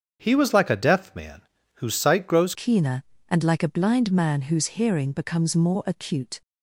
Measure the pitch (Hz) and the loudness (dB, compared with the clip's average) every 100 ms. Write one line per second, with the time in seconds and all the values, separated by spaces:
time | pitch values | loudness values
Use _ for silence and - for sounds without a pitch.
0 | _ _ 214 269 269 208 - 104 131 185 | _ _ 0 2 4 2 2 2 2 2
1 | - 87 78 76 _ _ _ _ 120 - | 0 -16 -16 -18 _ _ _ _ -6 0
2 | 143 185 185 165 180 - - 220 139 127 | 2 2 2 2 2 -4 0 2 0 -4
3 | - - _ 175 165 165 160 - 196 247 | -8 -20 _ 0 0 0 -2 0 0 0
4 | 220 185 160 143 135 165 - - 233 170 | 2 0 0 -2 -2 -2 -2 -4 -2 0
5 | 135 139 - 170 160 170 170 196 - - | -2 -6 -4 -2 0 2 0 0 -4 -8
6 | - 147 123 - _ _ | -6 -6 -6 -14 _ _